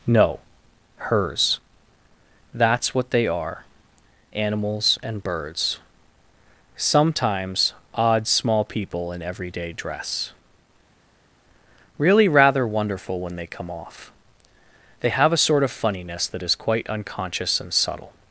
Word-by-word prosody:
"No, 115 Hz, -2 st, +4 dB, 0.6 s
hers. -, -, +1 dB, 0.9 s
That's 120 Hz, +1 st, +2 dB
what 125 Hz, -1 st, -1 dB
they 120 Hz, -1 st, +3 dB
are, -, -, -5 dB, 0.7 s
animals 105 Hz, 0 st, +1 dB
and 110 Hz, -3 st, -7 dB
birds, 85 Hz, -3 st, -3 dB, 1.0 s
sometimes 105 Hz, -12 st, +2 dB, 0.2 s
odd 115 Hz, -1 st, +2 dB
small 110 Hz, -1 st, +3 dB
people 85 Hz, -6 st, -6 dB
in 90 Hz, -1 st, -9 dB
everyday 90 Hz, -1 st, -8 dB
dress, -, -, -5 dB, 1.7 s
really 200 Hz, +7 st, +6 dB
rather 140 Hz, -4 st, +6 dB
wonderful 105 Hz, -4 st, -4 dB
when 90 Hz, -1 st, -8 dB
they 85 Hz, -1 st, -9 dB
come 85 Hz, -, -10 dB
off. 85 Hz, -2 st, -13 dB, 0.9 s
They -, -, +1 dB
have 155 Hz, +4 st, +4 dB
a 170 Hz, -, +2 dB
sort 145 Hz, -3 st, +5 dB
of 130 Hz, -, -1 dB
funniness 90 Hz, -5 st, -3 dB
that 90 Hz, -, -9 dB
is 85 Hz, -, +4 dB
quite 115 Hz, 0 st, -2 dB
unconscious 100 Hz, -4 st, -2 dB
and -, -, -8 dB
subtle." -, -, 0 dB
105 Hz, 115 wpm, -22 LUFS, 90-120 Hz, 1.7 s, really